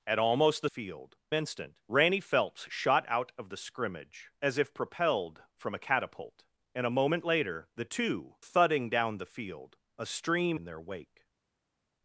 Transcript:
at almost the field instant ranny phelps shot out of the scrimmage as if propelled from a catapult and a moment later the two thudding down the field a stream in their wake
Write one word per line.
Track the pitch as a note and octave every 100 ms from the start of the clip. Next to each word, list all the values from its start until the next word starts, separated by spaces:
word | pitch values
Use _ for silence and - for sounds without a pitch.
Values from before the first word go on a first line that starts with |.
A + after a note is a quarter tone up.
| -
at | A2
almost | A2+ B2 D#3 D3+
the | D3
field | - G2+ D2+ C2 _ _
instant | D#3 D3+ - C#2+ _ _
ranny | B2 E3 F#3+
phelps | - C3+ G2 - -
shot | - C3+ C#3+ -
out | A#2+ B2+ -
of | G2
the | G2
scrimmage | - - A2+ E2+ C#2+ - - _
as | C#3+ B2+
if | C#3
propelled | - A#2+ - E3+ A#2 F2 D#2+ -
from | _ A2+
a | G2+
catapult | - C3 F#2+ - - _ _ _ _
and | B2+ B2
a | B2+
moment | C#3 E3+
later | E3 E3 C3+ E2 D#2+ -
the |
two | A#2+ - A#3 G#2+ C2 _
thudding | - F3+ E3+ D3+ A#2+
down | A#2+ A2+ G#2
the | F2+
field | - G2+ D#2 C2 _ _ -
a | A2+
stream | - - E3+ F3
in | D#3+
their | E2+ D#2+
wake | E2 F#2 - _ _ _ _ _ _ _ _ _